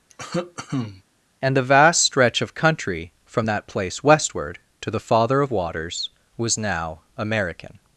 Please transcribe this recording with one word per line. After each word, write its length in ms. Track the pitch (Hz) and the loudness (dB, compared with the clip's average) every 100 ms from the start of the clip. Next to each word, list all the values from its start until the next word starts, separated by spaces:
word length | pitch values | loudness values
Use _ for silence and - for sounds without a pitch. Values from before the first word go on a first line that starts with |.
| _ - - 175 175 - - 139 110 95 _ _ _ _ | _ -18 -6 -6 -6 -14 -6 -6 -6 -12 _ _ _ _
And 140 | 135 135 | 0 0
the 140 | 127 | 4
vast 320 | 139 156 175 | 6 6 4
stretch 400 | - 139 120 - | 0 4 2 2
of 120 | 110 | -6
country 600 | - 160 160 - 85 87 _ | 0 0 0 -4 -6 -8 _
from 240 | _ - 110 | _ -4 -2
that 220 | 104 - | -4 -4
place 340 | 110 92 - | -6 -6 0
westward 560 | 135 151 - 90 76 90 _ _ | 4 4 2 -6 -10 -12 _ _
to 100 | - | -8
the 100 | 104 | -8
Father 400 | - 113 117 135 | 0 2 2 0
of 120 | 143 | 0
Waters 580 | 107 85 87 82 - - _ _ - | -2 -4 -6 -8 -10 -12 _ _ -6
was 220 | 117 110 | -4 -2
now 440 | 107 85 82 78 _ - | -2 -4 -6 -10 _ -8
American. 600 | 107 110 92 80 - - _ | -4 -2 -2 -6 -18 -20 _